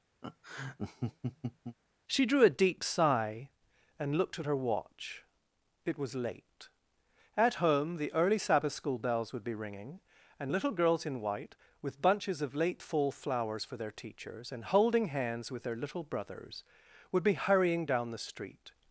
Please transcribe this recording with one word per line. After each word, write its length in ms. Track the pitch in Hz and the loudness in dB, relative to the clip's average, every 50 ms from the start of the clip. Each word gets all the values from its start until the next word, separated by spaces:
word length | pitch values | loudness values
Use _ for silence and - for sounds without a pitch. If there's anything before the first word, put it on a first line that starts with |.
| _ _ _ _ - - - _ _ - - - 135 131 - - - - - _ 127 113 - _ - 123 - _ - 120 _ _ _ 120 117 _ _ _ _ _ _ - | _ _ _ _ -14 -14 -14 _ _ -16 -12 -10 -10 -10 -8 -8 -10 -10 -6 _ -6 -6 -6 _ -8 -8 -8 _ -10 -10 _ _ _ -14 -14 _ _ _ _ _ _ -4
She 160 | - - 269 | 2 2 4
drew 200 | 220 277 285 240 | 4 6 8 8
a 40 | 190 | 6
deep 360 | 135 - 190 185 - - - | 8 4 2 2 2 -2 -8
sigh 640 | - - - 165 151 135 117 110 107 107 117 135 - _ _ _ _ _ _ _ _ _ _ | -4 2 4 4 4 4 4 2 -2 -4 -8 -12 -16 _ _ _ _ _ _ _ _ _ _
and 180 | 151 143 143 | -4 0 0
looked 220 | 165 190 - - - | 0 0 -2 -4 -6
at 80 | 147 | -2
her 120 | 147 147 | -2 -2
watch. 680 | 135 131 120 107 90 - - _ - - - - - _ _ _ _ _ _ _ _ _ _ _ _ _ | 0 0 0 0 -2 -4 -8 _ -14 -14 -14 -14 -16 _ _ _ _ _ _ _ _ _ _ _ _ _
It 100 | 175 160 | -6 -4
was 180 | 147 143 117 127 | -4 -6 -6 -4
late. 540 | 131 120 113 92 - _ _ _ _ - - _ _ _ _ _ _ _ _ _ _ _ _ _ | -4 -4 -4 -6 -8 _ _ _ _ -20 -20 _ _ _ _ _ _ _ _ _ _ _ _ _
At 200 | 208 226 240 - | 2 2 2 2
home 420 | - 175 165 147 143 151 165 175 | 2 4 4 4 4 2 -2 -2
the 160 | 160 151 - | -4 -4 0
early 240 | - 160 170 196 214 | 2 2 4 4 2
Sabbath 360 | 202 - - 170 147 156 147 | 0 2 4 4 4 4 0
school 260 | - - - 156 131 113 | -4 -2 -2 -2 -2 0
bells 340 | 113 123 120 117 113 - | 0 0 0 0 0 -2
would 100 | - 120 | -6 -6
be 120 | 101 117 113 | -4 -4 -4
ringing, 460 | 104 107 104 101 98 104 127 170 196 _ _ _ _ _ _ _ _ | -4 -6 -8 -8 -10 -12 -12 -14 -16 _ _ _ _ _ _ _ _
and 140 | 143 135 | -4 -2
little 220 | 156 190 190 285 | -2 0 0 -2
girls 340 | 214 165 170 165 165 156 - | 0 2 4 4 4 2 -2
in 140 | 156 135 123 | -6 -6 -2
white, 340 | 104 104 101 110 156 - - _ _ _ _ _ | -2 -2 -2 -2 -6 -12 -18 _ _ _ _ _
with 220 | - 139 127 135 | -8 -8 -6 2
bunches 400 | 143 180 202 208 - 208 180 135 | 4 4 4 4 0 -6 -2 -2
of 140 | 147 127 131 | -4 -4 0
late 260 | 147 160 180 175 _ | 0 0 0 -2 _
fall 300 | - - - 151 143 139 | -8 -2 0 0 0 0
flowers 520 | 131 - - 147 131 123 117 110 110 107 - | -2 -4 -4 -2 -2 0 0 -2 -4 -6 -6
for 120 | - 131 | -8 -6
their 160 | 107 110 107 | -8 -8 -8
teachers, 580 | - - - 110 - - - - 95 110 120 - | -8 -10 -14 -14 -14 -12 -14 -12 -12 -12 -12 -10
and 140 | 135 117 110 | -12 -10 -4
holding 440 | - - 202 220 233 220 233 220 165 | 4 4 6 6 6 4 2 0 0
hands 440 | 135 139 127 117 117 117 117 - | -2 -2 -2 -2 -2 -4 -6 -8
with 100 | 131 117 | -10 -6
their 140 | - 123 117 | -6 -6 -4
little 260 | 113 143 143 - 180 | -4 -6 -6 -6 -10
brothers, 640 | 160 - - 113 101 - 95 - - - - - - _ _ _ _ - - - - _ | -8 -4 -6 -6 -4 -6 -10 -12 -12 -12 -14 -16 -16 _ _ _ _ -20 -20 -20 -10 _
would 100 | - 180 | -2 2
be 120 | 165 208 180 | 2 2 0
hurrying 520 | 139 - - 196 190 185 175 170 170 165 | 2 4 4 6 6 6 4 2 0 0
down 240 | 143 135 120 120 117 | 0 0 0 0 -2
the 80 | 113 107 | -6 -8
street. 540 | - - - - 107 98 - _ _ - _ _ _ _ | -10 -12 -10 -10 -10 -10 -10 _ _ -20 _ _ _ _